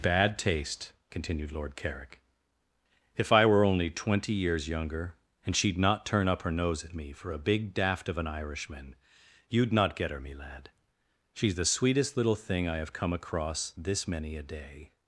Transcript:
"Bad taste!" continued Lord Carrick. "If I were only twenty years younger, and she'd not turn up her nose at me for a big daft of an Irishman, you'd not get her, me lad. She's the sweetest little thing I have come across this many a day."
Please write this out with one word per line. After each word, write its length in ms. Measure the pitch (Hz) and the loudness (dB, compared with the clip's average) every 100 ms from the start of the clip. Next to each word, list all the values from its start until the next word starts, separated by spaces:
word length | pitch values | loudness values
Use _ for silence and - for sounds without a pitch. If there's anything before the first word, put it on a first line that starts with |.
"Bad 380 | 90 90 104 107 | 2 4 2 2
taste!" 540 | 104 78 73 - - _ _ | -2 0 -4 -10 -12 _ _
continued 400 | - - 80 73 | -8 -4 -4 -4
Lord 240 | 78 73 | -8 -8
Carrick. 460 | - 78 65 - - _ _ _ _ _ _ _ _ _ - | -6 -6 -6 -14 -20 _ _ _ _ _ _ _ _ _ -4
"If 160 | 110 | 6
I 120 | 110 | 8
were 200 | 110 104 | 10 8
only 260 | 101 92 85 | 6 4 0
twenty 420 | - - 101 110 | -2 0 2 2
years 360 | 104 87 82 73 | 0 0 -2 -2
younger, 480 | 80 80 80 87 - _ _ | -4 -4 -6 -8 -12 _ _
and 120 | - 92 | -4 0
she'd 200 | 107 87 | 0 2
not 280 | 95 107 | 2 2
turn 240 | - 107 95 | 0 2 2
up 140 | 90 | 0
her 100 | 92 | -2
nose 320 | 82 87 78 | 0 0 -2
at 100 | 80 | -6
me 160 | 82 71 | -10 -12
for 220 | 71 90 | -12 -10
a 60 | 76 | -4
big 340 | 76 107 107 | 0 0 0
daft 340 | 98 95 92 - | -2 0 0 -4
of 100 | 85 | -4
an 100 | 80 | -4
Irishman, 680 | 76 76 73 - 71 67 - _ _ - _ _ | -6 -8 -8 -12 -14 -16 -20 _ _ -20 _ _
you'd 240 | 113 120 | 0 4
not 240 | 107 95 - | 4 4 0
get 140 | 85 | -6
her, 100 | 71 | -4
me 140 | 67 | -10
lad. 360 | 71 71 73 - _ _ _ _ _ _ | -12 -14 -16 -18 _ _ _ _ _ _
She's 220 | - 113 | -2 0
the 100 | 87 | 2
sweetest 500 | 85 - 131 135 139 | -2 2 2 2 0
little 220 | 131 117 104 | 0 0 0
thing 320 | - 90 87 | -2 -2 0
I 80 | 80 | -2
have 160 | 78 | -6
come 200 | - 90 | -4 -4
across 600 | 87 - 85 78 80 - - | -4 -4 -4 -4 -4 -8 -8
this 300 | 82 98 - | -6 -4 -4
many 300 | 82 78 78 | -6 -6 -10
a 60 | |
day." 500 | 73 78 71 71 76 _ | -10 -12 -14 -18 -20 _